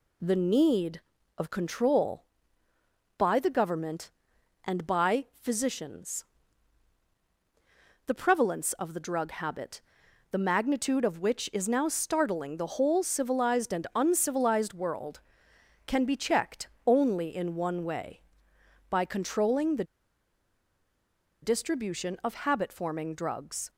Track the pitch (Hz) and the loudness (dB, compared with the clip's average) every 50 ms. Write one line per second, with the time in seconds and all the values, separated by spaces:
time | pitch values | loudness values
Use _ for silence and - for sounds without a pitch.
0 | _ _ _ _ 175 170 190 185 180 175 202 269 320 320 254 196 170 165 165 165 | _ _ _ _ 0 0 2 2 4 4 4 6 6 6 4 2 0 -2 -6 -10
1 | _ _ _ _ _ _ _ - 165 - - 185 175 165 - - 233 262 294 226 | _ _ _ _ _ _ _ -8 -8 -6 -4 -4 -4 -4 -2 0 2 4 4 4
2 | 170 101 87 - _ _ _ _ _ _ _ _ _ _ _ _ _ _ _ _ | 2 0 -4 -10 _ _ _ _ _ _ _ _ _ _ _ _ _ _ _ _
3 | _ _ _ - 202 180 202 269 262 359 262 262 214 170 170 160 160 160 156 170 | _ _ _ 0 2 4 4 4 2 2 2 2 0 2 0 -4 -4 -6 -6 -8
4 | - - _ _ _ _ _ _ _ _ _ _ - 190 190 180 165 165 190 175 | -10 -16 _ _ _ _ _ _ _ _ _ _ -6 -4 -4 -4 -2 0 2 2
5 | 170 185 214 269 277 _ _ - - 247 233 214 262 254 - - 156 139 101 82 | 4 4 2 2 0 _ _ -8 -4 -4 -2 0 0 -2 -2 -4 -10 -10 -12 -14
6 | - - - - - _ _ _ _ _ _ _ _ _ _ _ _ _ _ _ | -12 -10 -10 -10 -10 _ _ _ _ _ _ _ _ _ _ _ _ _ _ _
7 | _ _ _ _ _ _ _ _ _ _ _ _ _ _ _ _ _ _ _ _ | _ _ _ _ _ _ _ _ _ _ _ _ _ _ _ _ _ _ _ _
8 | _ - 247 - - 349 381 330 254 190 170 160 160 - - - 185 165 165 170 | _ -4 -4 0 4 4 4 6 4 2 2 -2 -4 -4 -4 -4 -8 -6 -6 -8
9 | 156 180 175 165 160 160 - - 160 156 - - 127 - - - _ _ _ _ | -6 -2 -2 -2 -2 -4 -6 -6 -6 -6 -4 -6 -10 -12 -14 -20 _ _ _ _
10 | _ _ _ _ _ _ - 190 190 185 175 202 220 269 294 247 - - 262 269 | _ _ _ _ _ _ -2 0 0 2 2 2 2 2 0 0 0 0 2 2
11 | 240 208 165 165 175 208 254 - - - - 202 185 214 240 254 294 320 - - | 2 0 0 0 0 0 0 0 -4 -6 -4 -4 -2 0 0 0 0 0 -2 -4
12 | - - 320 311 311 226 185 160 143 139 151 165 170 - - - 269 294 320 370 | -2 0 2 2 2 2 0 -4 -4 -6 -4 -4 -4 -4 0 2 2 4 4 2
13 | 349 - - - 262 240 254 254 247 240 240 247 226 - 190 170 165 - _ 226 | 2 0 -2 -2 0 0 2 2 2 2 2 0 0 -2 -4 -4 -4 -2 _ 2
14 | 269 330 359 339 - 294 262 262 254 233 220 214 220 208 - 170 180 175 151 107 | 2 4 4 2 2 0 0 2 2 4 4 2 0 -2 -4 -4 -4 -4 -4 -4
15 | - 151 - - _ _ _ _ _ _ _ _ _ _ _ _ _ - 262 269 | -8 -12 -12 -14 _ _ _ _ _ _ _ _ _ _ _ _ _ 0 0 2
16 | 262 233 277 - - - 330 175 - - - - - - _ _ _ 240 240 277 | 2 2 0 -4 0 2 2 2 2 -2 -10 -16 -16 -16 _ _ _ 4 6 6
17 | 285 247 202 175 170 160 - 185 175 175 170 170 175 175 180 180 170 165 156 127 | 6 2 2 0 -2 -4 -4 -4 -4 -4 -2 -2 -2 -2 -2 -2 -4 -4 -4 -6
18 | - - - _ - _ _ _ _ _ _ _ _ _ _ _ _ _ 196 180 | -6 -10 -14 _ -20 _ _ _ _ _ _ _ _ _ _ _ _ _ 0 0
19 | 185 - - 196 185 - - 220 208 214 247 277 302 320 311 240 175 _ _ _ | 0 0 -2 -6 -4 -2 0 2 2 2 2 2 2 0 0 0 -2 _ _ _
20 | _ _ _ _ _ _ _ _ _ _ _ _ _ _ _ _ _ _ _ _ | _ _ _ _ _ _ _ _ _ _ _ _ _ _ _ _ _ _ _ _
21 | _ _ _ _ _ _ _ _ - 185 233 - - - 330 262 220 196 170 - | _ _ _ _ _ _ _ _ -2 -2 -2 -2 0 -2 -2 -2 -2 -4 -4 -4
22 | - 180 190 - - 233 - - - 285 285 214 185 - - - 180 160 156 160 | -4 -6 -6 -4 -6 -6 -6 -4 -2 0 0 0 -2 -6 -4 -6 -4 -4 -4 -4
23 | 156 160 160 - 170 156 120 120 143 156 - - - - _ | -4 -6 -6 -4 -4 -4 -4 -6 -10 -10 -10 -10 -10 -10 _